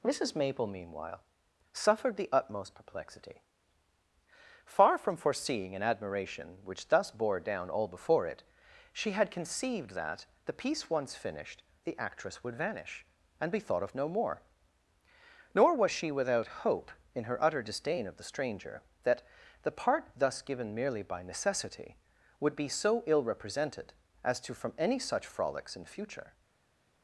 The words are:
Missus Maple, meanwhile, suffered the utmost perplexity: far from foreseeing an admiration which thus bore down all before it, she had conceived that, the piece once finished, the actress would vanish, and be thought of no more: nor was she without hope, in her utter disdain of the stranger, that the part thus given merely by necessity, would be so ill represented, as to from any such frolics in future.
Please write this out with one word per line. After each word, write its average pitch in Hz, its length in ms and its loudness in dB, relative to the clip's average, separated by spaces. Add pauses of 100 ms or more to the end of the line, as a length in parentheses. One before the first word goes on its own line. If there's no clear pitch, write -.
Missus 285 320 0
Maple, 135 320 0
meanwhile, 85 540 -10 (520)
suffered 214 440 2
the 196 140 -4
utmost 104 420 2
perplexity: - 720 -12 (1200)
far 262 320 8
from 196 180 0
foreseeing 113 600 0
an 95 80 -2
admiration 98 800 0
which 92 240 -8
thus 175 240 6
bore 107 280 2
down 90 300 -2
all 104 180 0
before 92 380 2
it, 78 160 -6 (500)
she - 200 -4
had 196 180 0
conceived 175 640 -6
that, 82 340 -6 (220)
the - 60 -6
piece - 360 -4
once 147 240 -2
finished, - 480 -8 (220)
the 165 160 -4
actress - 440 -8
would 120 120 -6
vanish, 135 540 -8 (340)
and 165 100 0
be 214 80 0
thought 92 240 0
of 98 100 -6
no 135 140 -2
more: 175 340 -2 (1120)
nor 311 220 8
was 214 160 4
she 156 220 -4
without 123 500 0
hope, 123 300 0 (200)
in 117 120 -4
her 123 180 -2
utter 156 180 2
disdain 113 460 -4
of 85 80 -10
the - 140 -14
stranger, 110 540 -6 (200)
that 123 200 2 (400)
the - 80 2
part - 440 0
thus 131 260 2
given 123 320 -4
merely 117 300 -2
by 90 200 -6
necessity, - 760 -4 (420)
would 147 160 2
be 147 140 -4
so 220 360 2
ill 151 200 6
represented, 117 680 -4 (300)
as 127 160 2
to - 160 -8
from - 240 -6
any 214 180 2
such - 300 -2
frolics 73 480 -4
in 90 100 -12
future. - 500 -12 (680)